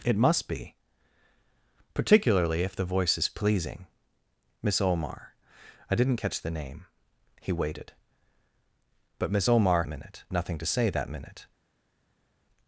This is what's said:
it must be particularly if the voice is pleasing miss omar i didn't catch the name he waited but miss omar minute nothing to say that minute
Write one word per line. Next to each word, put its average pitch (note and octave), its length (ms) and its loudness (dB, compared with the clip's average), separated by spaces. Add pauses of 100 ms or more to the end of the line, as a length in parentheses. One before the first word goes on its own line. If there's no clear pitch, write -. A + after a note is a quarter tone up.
it A2 140 2
must C#3 300 2
be - 280 -8 (1160)
particularly F#2 680 4
if G2 120 -4
the F#2+ 100 -2
voice F#2 320 0
is E2+ 120 -4
pleasing F#2+ 580 -2 (760)
miss G#2 180 0
omar F2 520 -2 (560)
i G2 60 2
didn't B2 220 2
catch - 260 -4
the E2 80 -4
name D2 360 -8 (540)
he - 120 -4
waited D#2+ 400 -4 (1300)
but F2 140 -2
miss G2+ 180 0
omar F#2+ 400 4
minute - 440 -12
nothing F2 260 -2
to - 80 -6
say A#2 240 0
that D#2 200 -2
minute - 360 -10 (1200)